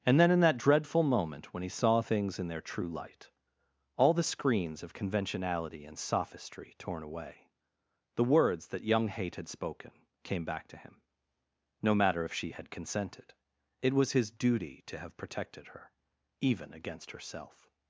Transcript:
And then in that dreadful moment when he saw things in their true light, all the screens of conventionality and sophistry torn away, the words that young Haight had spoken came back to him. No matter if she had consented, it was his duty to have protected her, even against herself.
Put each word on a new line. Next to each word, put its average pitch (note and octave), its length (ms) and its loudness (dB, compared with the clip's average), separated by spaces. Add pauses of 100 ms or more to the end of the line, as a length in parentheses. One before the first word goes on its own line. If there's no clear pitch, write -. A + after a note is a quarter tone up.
And C3 140 8
then F3 120 8
in F3 80 6
that D#3+ 180 6
dreadful D3+ 480 4
moment E2+ 480 0
when - 120 -4
he F2+ 60 -4
saw A2+ 320 4
things G2+ 380 0
in F2+ 100 -4
their E2 140 -4
true - 260 -6
light, - 440 -10 (640)
all D3 180 6
the E3 100 2
screens F2+ 600 -2
of E2+ 100 -14
conventionality F2+ 920 -4
and D2+ 120 -16
sophistry - 800 -6
torn E2+ 240 -6
away, D#2 480 -12 (680)
the A#2+ 80 2
words A#2+ 440 4
that - 160 -8
young A2 240 2
Haight F#2+ 280 -4
had E2 120 -10
spoken - 440 -10 (320)
came F2 220 -4
back D#2+ 240 -8
to - 100 -18
him. - 240 -20 (800)
No G#2+ 140 4
matter F2+ 300 2
if - 80 -8
she E2 180 -6
had - 180 -14
consented, - 640 -8 (480)
it C3 120 2
was C3+ 180 2
his A2+ 200 2
duty G2+ 560 -2
to E2+ 100 -10
have E2 200 -12
protected - 500 -10
her, - 240 -20 (500)
even F2 320 -2
against D#2+ 380 -12
herself. - 580 -14 (200)